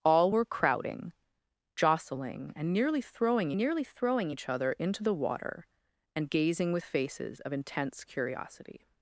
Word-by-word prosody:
All 165 +4 +8
were 225 +2 +4
crowding, - - 0 0.6
jostling, 145 -6 +1
and 160 +3 -2
nearly 265 +8 +3
throwing 230 -9 +1
nearly 285 +8 +1
throwing 245 - 0
each 140 -2 -7
other 130 0 0
into 195 +5 -2
the 215 -2 +3
water, 150 - -4 0.5
and 155 -2 -2
gazing 170 +3 +2
with 175 -1 0
faces 135 +1 -3
of - - -6
intense 140 0 -4
curiosity. - - -6
170 Hz, 140 wpm, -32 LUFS, 145-225 Hz, 0.6 s, All